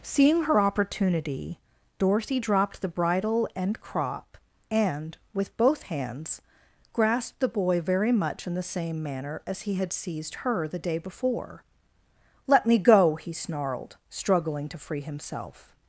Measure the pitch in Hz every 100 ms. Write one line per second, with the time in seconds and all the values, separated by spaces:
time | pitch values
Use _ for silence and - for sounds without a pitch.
0 | - - 277 339 302 277 202 202 202 -
1 | 190 170 151 135 151 175 _ _ _ _
2 | 190 208 - 262 220 196 202 - 180 170
3 | 170 185 214 226 226 - 185 220 - 180
4 | 131 147 - - _ _ _ 220 208 147
5 | 160 - _ 190 196 - 240 302 - 151
6 | 127 123 160 - _ _ _ _ _ -
7 | 214 233 - _ 240 208 180 175 165 185
8 | 220 233 160 - - 175 180 180 165 160
9 | 151 135 143 156 - 190 208 190 180 -
10 | - 156 156 - 254 214 156 175 170 165
11 | 185 - 254 226 - 165 _ _ _ _
12 | _ _ _ _ - 269 226 233 175 208
13 | 170 156 - 160 - 151 139 127 - -
14 | _ - - 185 160 147 147 151 - 147
15 | 143 147 - 127 90 - - _